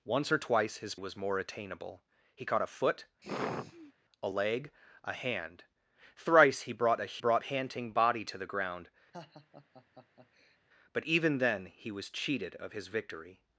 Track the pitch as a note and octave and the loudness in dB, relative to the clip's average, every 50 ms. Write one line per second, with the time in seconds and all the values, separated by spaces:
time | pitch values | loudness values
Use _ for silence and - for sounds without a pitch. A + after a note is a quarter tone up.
0 | _ - A2+ C#3 D3 - D#3 D3+ - - B2 A2 A2 A2 - - A2+ G#2 - - | _ 0 0 0 2 2 0 0 2 2 4 4 4 2 -4 -10 -10 -10 -10 -8
1 | F#2+ F#2+ F2+ G2 G2+ G2 G2 F#2+ F#2 - - A2+ G#2 F#2+ F2+ E2 F#2+ F#2 F#2 F#2 | -8 -10 -8 -4 -2 0 0 0 -2 -4 -8 -12 -10 -10 -10 -10 -10 -12 -12 -14
2 | _ _ _ _ _ _ _ - B2 - A#2+ G#2+ F#2+ - - - C3 D3 - - | _ _ _ _ _ _ _ -12 -4 0 0 0 0 -2 -2 0 2 2 2 0
3 | - _ _ _ - - - - - - - - - - E4 E4+ D#4+ C#4+ _ _ | -10 _ _ _ -10 -8 -6 -4 -4 -4 -4 -6 -8 -12 -16 -20 -20 -20 _ _
4 | _ _ _ _ - G#2 F#2+ G2+ G2+ G#2 A2+ C3 C#3+ D3 _ _ - - - - | _ _ _ _ -8 -4 -2 -2 0 0 -2 -4 -6 -12 _ _ -20 -20 -20 -12
5 | - G2 F#2 - - B2+ A#2 F#2 E2 D#2+ F2 - - _ _ _ _ _ _ _ | -10 -10 -8 -4 -4 -4 -4 -4 -6 -10 -14 -20 -20 _ _ _ _ _ _ _
6 | - - _ - - D#3+ E3 E3 D3+ C#3 B2 - - C3 A2+ G#2+ A#2+ A#2 A#2 G#2 | -20 -20 _ -8 0 8 10 10 10 10 8 0 -8 -10 -2 2 4 4 4 2
7 | G#2 G2 - - - A#2+ A#2 A2+ - - C#3 C3 C3 C3 - B2+ A#2+ A2+ G#2+ A#2 | 0 -8 -8 -2 2 2 2 2 2 -2 -4 -4 -4 -6 -6 -8 -8 -2 2 4
8 | A2+ A#2+ A#2+ A2+ G2+ - - F#2+ F#2+ F2+ - G2+ F#2+ F#2 F2+ F2 F2 - _ _ | 4 4 2 0 -4 -8 -8 -10 -10 -6 -4 -4 -4 -4 -6 -8 -12 -16 _ _
9 | _ _ _ F3 D#3+ _ _ D3+ D3 _ _ D3 D3 _ _ C3 _ _ _ C3 | _ _ _ -16 -16 _ _ -20 _ _ _ -20 _ _ _ -20 _ _ _ -20
10 | B2 _ _ - B2 _ _ _ _ _ _ _ _ _ _ _ _ _ _ A#2 | _ _ _ -20 -20 _ _ _ _ _ _ _ _ _ _ _ _ _ _ -4
11 | A2+ D3+ D#3+ E3 D#3 D#3+ D3 B2+ B2+ A#2+ A2 G2 F#2 F2 - _ - A#2 G2+ G2 | 0 2 2 4 4 4 2 4 2 2 2 0 -4 -10 -16 _ -10 -8 -8 -6
12 | F#2+ - - - - - C#3+ A#2 F#2+ E2+ - E2 F2+ F#2+ - G#2+ F2+ F2+ G2+ A2 | -8 -8 -8 -6 -2 -2 -2 -2 -2 -6 -8 -10 -12 -10 -8 -10 -10 -4 -4 -4
13 | G2+ - F2+ D#2+ D#2+ F2 F#2+ _ _ _ _ | -4 -4 -12 -12 -12 -16 -20 _ _ _ _